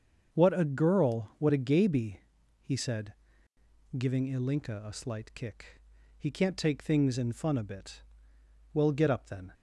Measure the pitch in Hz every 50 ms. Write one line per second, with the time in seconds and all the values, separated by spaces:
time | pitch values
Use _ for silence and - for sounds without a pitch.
0 | _ _ _ _ _ _ _ 160 165 190 170 175 165 147 135 127 156 165 190 202
1 | 160 123 113 113 107 - - _ 151 147 147 139 127 120 143 170 214 208 147 127
2 | 113 107 92 - _ _ _ _ _ _ _ _ _ - 139 120 - - 117 107
3 | 107 104 - _ _ _ _ _ _ _ _ _ _ _ - - _ _ - 131
4 | 123 135 127 131 131 135 135 127 123 131 143 147 - - 110 101 107 104 101 -
5 | - 131 110 110 110 - - - 127 107 - - - - - - - - - -
6 | - - - - - 151 - - 185 190 180 - - 160 143 - - - 156 147
7 | 143 135 120 131 123 117 117 - - 160 147 123 107 95 98 95 - - - -
8 | - - - - - - - - - _ _ _ - - - 156 147 151 143 127
9 | 156 147 127 - - - 104 95 92 92 - _